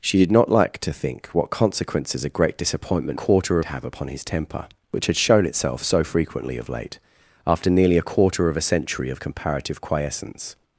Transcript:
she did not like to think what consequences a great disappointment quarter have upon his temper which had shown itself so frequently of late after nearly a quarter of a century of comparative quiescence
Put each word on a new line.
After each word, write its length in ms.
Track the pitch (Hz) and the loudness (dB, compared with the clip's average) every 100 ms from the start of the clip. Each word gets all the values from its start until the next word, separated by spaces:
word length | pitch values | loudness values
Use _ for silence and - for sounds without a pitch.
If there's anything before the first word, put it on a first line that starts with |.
she 160 | - 98 | 2 2
did 140 | 90 | 6
not 200 | 110 - | 6 6
like 280 | 110 92 - | 4 2 0
to 120 | - | -8
think 360 | 71 69 62 - | -4 -6 -6 -2
what 240 | 85 - | -2 -2
consequences 720 | - 110 - 90 80 67 64 | 0 0 0 -4 -4 -4 -6
a 40 | 69 | -6
great 280 | - 80 - | 0 0 0
disappointment 640 | - - - 90 69 | -4 -4 -2 -2 -2
quarter 460 | 67 - 95 - 85 | -4 2 2 4 -2
have 200 | 80 69 | -2 -6
upon 240 | 62 - 67 | -10 -8 -10
his 160 | 69 | -8
temper 420 | - 82 78 - - _ _ | -6 -4 -4 -8 -12 _ _
which 160 | - - | -4 -2
had 100 | 82 | 0
shown 280 | - 110 | 6 6
itself 380 | 82 - 67 64 | 6 0 -2 -2
so 200 | - 87 | 0 0
frequently 540 | 76 82 78 64 60 62 | 2 0 0 -4 -6 -8
of 140 | 57 | -8
late 280 | 60 - - _ _ _ _ - | -8 -8 -14 _ _ _ _ 0
after 220 | 82 95 | 0 4
nearly 300 | 90 90 87 | 4 6 4
a 40 | |
quarter 460 | - - 95 - 87 | 2 2 2 2 0
of 80 | 78 | 0
a 60 | |
century 480 | - 85 - - 64 | 0 -2 -2 -6 -6
of 100 | 64 | -6
comparative 600 | - - - 69 - - | -10 -6 -4 -4 -6 -10
quiescence 760 | - 78 73 - - - - - _ | -4 -2 -2 -6 -10 -12 -16 -16 _